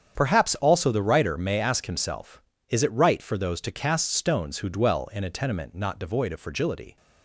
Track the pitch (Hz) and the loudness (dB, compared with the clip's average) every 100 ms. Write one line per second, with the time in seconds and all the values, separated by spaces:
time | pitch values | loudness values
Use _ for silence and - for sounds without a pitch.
0 | _ - 135 220 - - 143 170 139 107 | _ -2 4 4 2 2 4 6 4 2
1 | 98 143 107 76 92 101 113 127 - 85 | 4 4 2 0 0 0 0 -2 -4 -4
2 | - 58 - - _ _ _ 117 147 113 | -4 -6 -10 -20 _ _ _ 0 0 4
3 | 165 110 - 104 92 87 - - 143 160 | 4 2 -2 -2 -2 -2 -6 -4 -2 0
4 | - - - 139 76 - 101 90 117 78 | 0 -2 0 0 -2 -6 -6 0 2 2
5 | 62 104 92 - 139 95 65 87 101 - | -2 -6 -6 -4 -4 -4 -6 -6 -6 -6
6 | 85 117 110 80 - 71 160 95 60 _ | -4 -2 -2 -4 -8 -4 -4 -4 -10 _
7 | _ _ | _ _